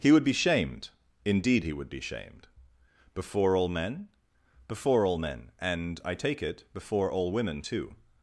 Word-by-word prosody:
'He 140 - +9
would 155 -1 +10
be 135 -2 +3
shamed?' 65 - +2 0.4
'Indeed 105 +4 +4
he 80 -2 -4
would 70 -3 -9
be - - -9
shamed.' - - -10 0.7
'Before 95 -2 +1
all 90 -1 +2
men?' 90 - -4 0.6
'Before 110 -1 +3
all 90 -3 +1
men, 80 -1 -6
and, 85 -2 -3
I - - -3
take - - -2
it, - - -5
before 100 -3 -1
all 90 -1 -1
women 105 -11 -2
too. 75 - -6
95 Hz, 170 wpm, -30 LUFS, 85-115 Hz, 0.7 s, would